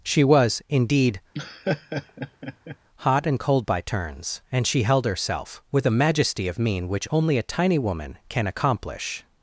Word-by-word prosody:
She 150 - +4
was, 135 -6 +5
indeed, 130 -6 +2 1.8
hot 140 +5 +2
and 135 -6 +1
cold 135 -4 +1
by 95 -6 -1
turns, 85 -10 -6
and 125 -2 0
she 135 -1 +2
held 130 +2 +3
herself 100 -6 -3
with 140 -1 +1
a 130 - +4
majesty 140 - +2
of 90 - -6
mien 95 -6 -1
which 100 +1 -3
only 155 -3 +2
a 110 - -1
tiny 175 -1 +1
woman 80 - -4
can - - -1
accomplish. - - -3
125 Hz, 155 wpm, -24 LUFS, 100-140 Hz, 1.8 s, was